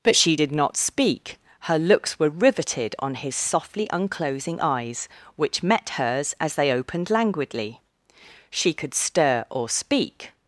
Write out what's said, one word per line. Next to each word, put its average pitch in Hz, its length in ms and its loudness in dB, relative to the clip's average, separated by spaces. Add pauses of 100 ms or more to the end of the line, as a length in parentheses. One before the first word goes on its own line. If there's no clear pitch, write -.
But 220 120 4
she 165 200 4
did 147 180 2
not 147 260 0
speak; - 600 -2 (220)
her 160 180 0
looks - 400 2
were 156 100 4
riveted 160 720 2
on 135 160 -4
his 131 200 -8
softly - 560 -2
unclosing 165 680 -4
eyes, 120 480 -2 (260)
which - 280 0
met - 280 0
hers 135 480 -2
as 156 160 -4
they 147 160 2
opened 170 400 -2
languidly. 147 720 -2 (720)
She - 220 0
could - 220 -8
stir 135 560 2
or 120 180 -4
speak. - 640 -2 (160)